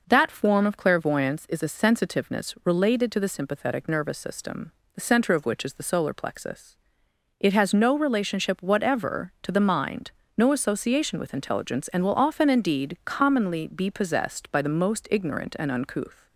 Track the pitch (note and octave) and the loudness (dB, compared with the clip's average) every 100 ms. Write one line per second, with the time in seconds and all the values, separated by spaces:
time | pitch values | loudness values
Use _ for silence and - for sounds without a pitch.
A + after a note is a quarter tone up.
0 | _ C4 D#4+ - G#3 G3+ G#3 - F#3+ F3 | _ 4 4 2 2 4 2 2 2 4
1 | D3+ D3 C3+ D#3 - D#3+ D#3 - G#3+ A#3 | 2 2 0 -2 -6 -6 -6 0 2 2
2 | F#3 C#3 - A2+ - - - F3 G3+ B3 | 0 -2 -4 -8 -8 -4 0 2 2 2
3 | A#3+ G#3 G3 - C#3 C#3+ - C3 - D#3 | 0 -2 -4 -4 -8 -6 -4 -4 -2 -2
4 | D3 C#3+ - - - - - _ _ - | -2 -6 -10 -10 -10 -10 -12 _ _ -12
5 | - A#3+ A3+ E3 A#2 A2 C3+ - - F3 | 2 2 4 0 0 -4 -8 -10 -4 -2
6 | D3+ - - - G1+ - - _ _ _ | -2 -4 -8 -8 -12 -12 -16 _ _ _
7 | _ _ _ _ G3 G3+ G3 G3+ A#3 D4 | _ _ _ _ 2 4 4 4 4 2
8 | D4+ G#3+ G3+ G3 - F#3+ F3+ G#3 A#3 C4+ | 0 0 -2 -4 -4 -4 0 2 2 0
9 | - - F#3 _ - F#3 G3+ E3 - - | -2 -6 -8 _ -2 2 2 2 -2 -8
10 | - _ _ - B3 C#4+ - G#3 A#3 C4+ | -14 _ _ 2 4 4 0 0 0 0
11 | D4+ E3+ - - - G#2 - A#2+ - F3+ | 0 -6 -6 -8 -4 -4 -2 -6 -2 -2
12 | F#3 - C#4+ - D4+ B3+ F3+ C#3 C#3+ F3 | 0 2 2 2 2 4 2 -2 -4 -8
13 | - - C#4 C4+ G3 E3 D#3+ D#3 F#3+ - | -10 0 2 4 0 -2 -6 -4 -4 -2
14 | F#3 C3+ - - - D3 C#3+ D#3 F#3 A3 | -2 0 -2 -10 -4 -2 0 0 0 -2
15 | - G#3 E3+ - - - D3 B2+ - D#3 | -2 -2 -2 -6 -6 -6 -4 -4 -4 -6
16 | - - _ | -8 -14 _